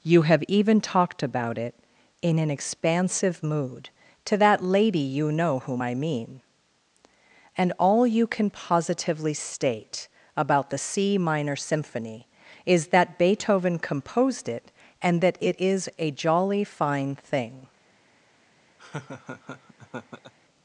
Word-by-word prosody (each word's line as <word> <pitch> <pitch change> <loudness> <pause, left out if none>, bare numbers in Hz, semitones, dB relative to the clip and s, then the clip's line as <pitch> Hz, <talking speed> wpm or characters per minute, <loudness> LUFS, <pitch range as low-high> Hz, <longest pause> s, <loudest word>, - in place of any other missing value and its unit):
You 170 +1 +6
have 155 -1 +4
even 210 +2 +4
talked 180 -3 0
about 120 -5 -3
it, 120 +1 -6 0.5
in 165 -2 +2
an 155 -2 0
expansive 175 - -1
mood, 150 -4 -5 0.4
to 215 - +1
that 205 -2 +5
lady 195 0 +3
you 145 +2 -2
know 155 -3 0
whom 125 -1 -5
I 120 0 -3
mean. 130 -3 -5 1.2
And 180 -1 +1
all 210 +8 +5
you 230 0 +2
can 210 -2 -1
positively 170 -3 -2
state 110 -6 -5 0.3
about 145 -3 +1
the 140 - -4
C 200 +5 0
minor 150 -4 -1
symphony 120 -6 -6 0.4
is 175 -2 +3
that 180 -1 +4
Beethoven 185 -1 +2
composed 235 - -2
it 115 0 -8 0.3
and 175 -1 +2
that 180 -2 +2
it 180 - 0
is 190 0 0
a 160 -2 -2
"jolly 180 +8 +1
fine 140 -7 -3
thing." 130 -2 -6
165 Hz, 120 wpm, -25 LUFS, 140-185 Hz, 1.2 s, You